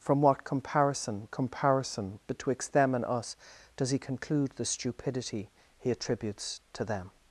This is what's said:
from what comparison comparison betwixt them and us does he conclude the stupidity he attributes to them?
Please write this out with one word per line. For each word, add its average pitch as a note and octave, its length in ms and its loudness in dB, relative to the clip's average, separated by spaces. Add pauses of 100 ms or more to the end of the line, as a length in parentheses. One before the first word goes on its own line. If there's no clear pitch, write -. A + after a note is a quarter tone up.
from C#3+ 180 2
what C#3+ 240 6
comparison C3+ 880 0
comparison B2+ 960 0
betwixt - 460 -4
them C3+ 200 6
and A#2+ 120 0
us A#2 320 -2 (400)
does C3 140 0
he C#3 60 2
conclude C#3 580 -2
the A#2 100 -4
stupidity A#2+ 840 -4 (300)
he B2+ 100 0
attributes - 720 -4 (140)
to - 100 -6
them? G2+ 280 -4 (180)